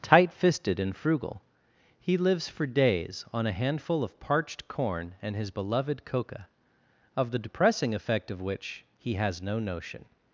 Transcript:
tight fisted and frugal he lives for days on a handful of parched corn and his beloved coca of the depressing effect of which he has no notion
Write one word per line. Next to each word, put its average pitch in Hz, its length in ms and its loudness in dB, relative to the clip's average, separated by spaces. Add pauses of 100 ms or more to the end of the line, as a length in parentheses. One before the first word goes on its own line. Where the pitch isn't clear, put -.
tight 175 300 8
fisted 107 480 2
and 95 160 -2
frugal - 480 -2 (560)
he 180 180 0
lives 180 320 0
for - 160 -4
days 117 680 2
on 117 140 -2
a 110 60 0
handful 139 520 -2
of - 160 -8
parched - 480 -2
corn 90 540 -2
and 104 140 -6
his 104 160 -4
beloved 123 560 -2
coca - 420 -6 (720)
of 120 140 0
the 117 120 -2
depressing 151 500 2
effect 107 360 -2
of 90 100 -6
which - 460 -6 (120)
he 117 180 -4
has 92 260 0
no 104 180 -2
notion 90 460 -8 (280)